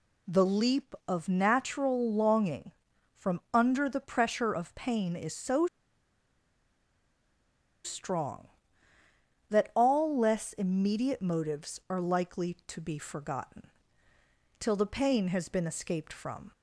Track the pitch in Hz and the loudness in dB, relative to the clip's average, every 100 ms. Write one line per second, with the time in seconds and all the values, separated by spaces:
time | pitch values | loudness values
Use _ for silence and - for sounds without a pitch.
0 | _ _ - 175 185 196 240 269 _ - | _ _ 0 4 4 4 2 2 _ -14
1 | - 180 156 185 196 254 - - 269 247 | -4 -4 0 2 4 4 0 -2 0 0
2 | 233 214 220 220 196 127 - _ _ _ | 0 2 4 4 2 -4 -10 _ _ _
3 | _ _ 196 175 _ 233 240 262 285 269 | _ _ -4 -4 _ 2 4 2 0 -2
4 | - - 233 - 226 180 175 - - 226 | -4 0 0 0 -2 -2 -6 -8 -4 -2
5 | 180 175 156 - - 269 349 _ _ _ | -2 -4 -6 -8 -2 0 0 _ _ _
6 | _ _ _ _ _ _ _ _ _ _ | _ _ _ _ _ _ _ _ _ _
7 | _ _ _ _ _ _ _ _ - - | _ _ _ _ _ _ _ _ -14 -12
8 | - 175 139 50 - _ _ _ _ _ | -4 -2 -4 -8 -16 _ _ _ _ _
9 | _ _ _ _ _ 208 202 - 247 294 | _ _ _ _ _ 2 4 4 4 4
10 | 311 277 220 220 - - 185 190 196 214 | 2 2 2 2 -4 -4 0 2 2 2
11 | 254 269 185 165 156 147 - - _ 185 | 0 0 0 0 -2 -6 -10 -14 _ -4
12 | 175 180 180 - 175 175 - - 160 147 | 0 0 0 -4 -6 -6 -12 -10 -8 -8
13 | - 156 143 131 - - - _ _ _ | -8 -10 -6 -8 -8 -18 -20 _ _ _
14 | _ _ _ _ _ _ 240 202 202 - | _ _ _ _ _ _ -2 0 0 0
15 | 277 254 185 185 165 185 165 - - 165 | 2 2 2 -2 -2 -4 -2 -6 -4 -6
16 | - - - 113 - _ | -6 -12 -12 -12 -16 _